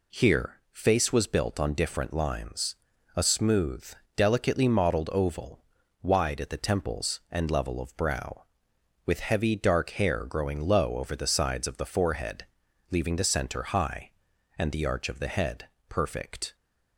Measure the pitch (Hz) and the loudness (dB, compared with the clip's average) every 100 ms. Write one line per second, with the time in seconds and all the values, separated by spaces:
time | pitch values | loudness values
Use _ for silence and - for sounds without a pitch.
0 | _ - 117 71 - - _ - - 113 | _ 2 4 4 0 -12 _ 0 2 4
1 | - 123 101 87 60 - 76 73 80 - | 4 2 4 0 0 0 -2 0 0 -2
2 | 65 76 76 58 53 - - - _ _ | -4 -2 -2 -4 -8 -6 -6 -8 _ _
3 | _ - 85 - 110 107 78 64 - - | _ 0 0 2 4 4 2 -4 -14 -20
4 | _ - 104 123 - - 127 110 87 82 | _ 2 2 4 0 2 4 4 4 2
5 | 78 98 92 82 82 - _ _ _ _ | 0 2 0 0 -12 -16 _ _ _ _
6 | 92 95 80 71 69 82 - 101 - 50 | 2 2 2 -4 -6 -6 0 0 -2 -4
7 | - - _ 87 80 76 65 64 65 - | -4 -6 _ -2 0 0 0 -6 -8 -4
8 | 78 64 - - _ _ _ _ _ _ | -2 -2 -6 -12 _ _ _ _ _ _
9 | - 85 - 107 113 107 101 85 - - | -2 -2 0 0 2 2 4 2 0 0
10 | 98 60 60 80 71 73 78 104 65 62 | 0 0 -2 -4 -2 -2 4 4 4 -2
11 | 65 73 69 - 67 65 67 69 - 98 | -6 -4 -2 0 0 -2 -6 -6 -4 0
12 | 85 80 57 50 - _ _ _ _ 90 | 0 0 -6 -10 -18 _ _ _ _ -2
13 | 80 85 98 - 64 - - 98 71 60 | 0 0 0 0 -2 -6 -2 -2 -2 -6
14 | - _ _ _ _ - 78 78 73 65 | -14 _ _ _ _ -4 -2 0 -2 -2
15 | - 67 69 - 76 60 - _ _ - | -6 -6 -6 -2 -4 -4 -18 _ _ -4
16 | 73 - - - - _ _ _ _ | -4 -6 -10 -10 -12 _ _ _ _